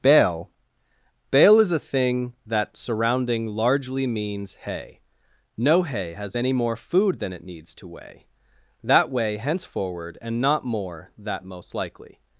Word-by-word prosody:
Bale, - - +5 0.8
bale 215 +2 +9
is 215 -5 +5
a 160 - +1
thing 125 -2 -1
that 110 -1 -2
surrounding 115 0 0
largely 130 +5 0
means 105 -4 -4
hay, - - -8 0.6
no 150 +10 +4
hay 100 - -5
has 105 +2 -7
any 125 +2 +1
more 120 -3 0
food 185 - +1
than 95 - -5
it 85 -2 -11
needs 85 -2 -11
to 95 - -14
weigh 85 - -16 0.6
that - - +5
way 115 -5 -1
henceforward 95 - -4
and 115 +1 -3
not 145 +4 +2
more 95 -9 -5
that 105 -2 -6
most 90 -1 -13
likely. - - -8
115 Hz, 145 wpm, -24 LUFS, 100-130 Hz, 0.8 s, bale